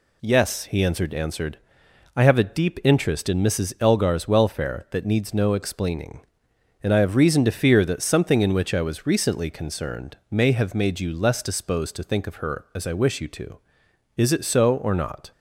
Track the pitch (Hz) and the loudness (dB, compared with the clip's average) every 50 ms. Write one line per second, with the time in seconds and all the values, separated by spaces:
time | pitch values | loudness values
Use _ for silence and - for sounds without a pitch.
0 | _ _ _ _ - 107 123 127 110 - - - - - - 98 95 90 85 - | _ _ _ _ -2 2 4 4 4 2 -4 -10 -8 -4 0 2 2 2 2 0
1 | 92 76 76 76 78 80 - - 82 76 78 _ _ _ _ _ _ _ _ _ | -2 -4 -2 -4 -6 -6 -4 -6 -6 -8 -8 _ _ _ _ _ _ _ _ _
2 | _ _ _ 120 123 139 135 123 104 98 - 160 165 175 - - - 135 143 135 | _ _ _ 4 4 6 6 4 2 0 -2 -2 -2 -2 -4 0 2 4 4 4
3 | - 92 80 - - - 92 90 98 107 - - 98 90 - _ 113 110 113 104 | 2 -2 -4 -2 -2 -2 0 2 2 0 0 0 -4 -6 -4 _ 4 4 4 4
4 | 101 90 87 82 - - 104 110 110 101 - - 76 67 62 - - _ - - | 2 0 0 -2 0 2 4 4 4 2 0 -4 -6 -6 -6 -10 -12 _ -6 -4
5 | - 104 107 110 101 - - 104 101 104 101 101 - - - - 98 90 85 78 | -2 0 0 0 -2 -2 -2 0 0 0 0 -2 -4 -8 -6 -4 -4 -4 -4 -6
6 | 76 - - - _ _ _ _ _ _ _ _ _ _ _ _ - 101 104 107 | -8 -12 -16 -20 _ _ _ _ _ _ _ _ _ _ _ _ 0 2 4 4
7 | 104 92 101 127 147 170 156 147 127 117 - - - 135 123 107 95 82 90 - | 4 4 4 4 4 4 4 4 2 2 0 2 4 6 6 6 4 2 -2 -6
8 | - - - 165 180 - 151 117 104 95 95 95 87 - - 90 82 80 80 - | -2 0 0 0 2 2 2 2 2 2 2 0 0 0 -2 -2 -2 -4 -6 -6
9 | - 143 190 - - - 90 - 82 80 - - 82 76 - - 80 69 60 58 | -4 -2 -2 0 0 -2 -2 -2 -6 -8 -6 -8 -10 -10 -8 -8 -8 -8 -8 -10
10 | 64 69 - _ _ _ 101 107 117 135 127 113 117 92 - 107 101 98 90 90 | -12 -14 -16 _ _ _ 0 2 2 2 2 2 -2 -2 -2 0 0 0 -2 -2
11 | 95 85 82 82 98 117 120 - - - 90 - - - 90 85 80 - - - | -4 -4 -4 0 0 0 0 -2 -6 -6 -8 -6 -4 -4 -4 -4 -4 -6 -8 -12
12 | 87 _ 107 104 95 101 - - - 78 71 - - _ _ 92 - 90 85 90 | -6 _ -4 -4 -4 -6 -10 -8 -8 -8 -8 -8 -12 _ _ -10 -8 -6 -2 0
13 | 123 135 - - 80 73 - - - - - - _ _ _ _ _ _ _ _ | -2 -2 -2 -4 -10 -12 -10 -14 -14 -14 -14 -20 _ _ _ _ _ _ _ _
14 | _ _ _ - 120 127 160 - - - - 127 113 120 127 131 - 107 98 90 | _ _ _ -2 0 0 0 -2 -4 0 2 4 4 4 2 0 -2 -2 -2 -2
15 | 73 - - - - - _ _ | -2 -4 -8 -14 -18 -20 _ _